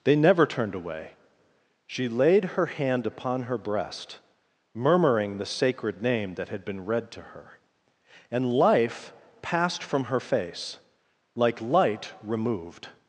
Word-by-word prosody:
They 140 - +6
never 160 +2 +7
turned 115 -8 -2
away. 80 -3 -9 0.7
She 125 -1 -4
laid 160 - +5
her 180 -2 -1
hand 130 -6 -1
upon 125 +3 -4
her 125 0 -3
breast, 105 0 -6 0.5
murmuring 115 - +3
the 100 - -6
sacred 110 -6 -1
name 110 -7 -1
that - - -7
had 100 -3 -8
been 95 -2 -8
read 115 +1 -2
to - - -14
her; - - -20 0.7
and 120 +1 -1
life 115 -2 +3 0.3
passed 175 0 0
from 135 -3 -2
her 125 -1 -1
face, - - -4 0.6
like 120 -1 +2
light 125 - +1
removed. 110 -6 -5
120 Hz, 140 wpm, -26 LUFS, 105-135 Hz, 0.7 s, never